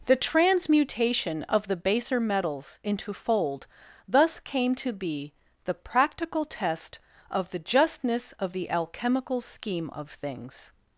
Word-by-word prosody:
The 260 - +8
transmutation 290 - +3
of 215 -1 +1
the 195 - 0
baser 225 +8 +1
metals 190 - -2
into 205 0 -3
fold 185 - -1 0.4
thus 300 +10 +5
came 255 -2 0
to 255 0 -3
be 155 -8 -6 0.3
the 180 - -1
practical 310 - +1
test 165 - -4 0.3
of 190 -1 -2
the 180 - -4
justness 245 - +2
of 190 -3 -5
the 185 -1 -5
alchemical 245 +10 -1
scheme 180 -9 -6
of 150 0 -10
things. 130 -2 -10
210 Hz, 130 wpm, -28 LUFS, 170-255 Hz, 0.4 s, The